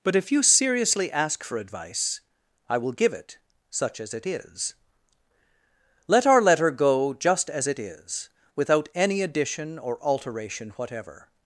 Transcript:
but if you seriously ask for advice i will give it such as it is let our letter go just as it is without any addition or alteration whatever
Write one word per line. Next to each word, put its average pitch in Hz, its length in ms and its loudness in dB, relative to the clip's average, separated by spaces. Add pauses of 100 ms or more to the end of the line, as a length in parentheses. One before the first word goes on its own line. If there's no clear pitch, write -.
but 190 120 0
if 185 160 0
you 285 120 2
seriously 247 680 2
ask 151 320 -2
for 123 140 -8
advice 95 640 -8 (480)
i 120 80 0
will 123 140 -2
give 196 220 0
it - 240 -16 (320)
such - 300 -4
as 110 140 -12
it 113 120 -10
is - 500 -8 (1300)
let 247 200 4
our 262 140 8
letter 165 300 6
go 135 420 2
just 175 360 0
as 139 180 -4
it 139 120 -4
is 87 500 -12 (260)
without 151 380 2
any 196 280 0
addition 156 580 -4
or 123 240 -6
alteration 113 720 -4
whatever 113 540 -12 (160)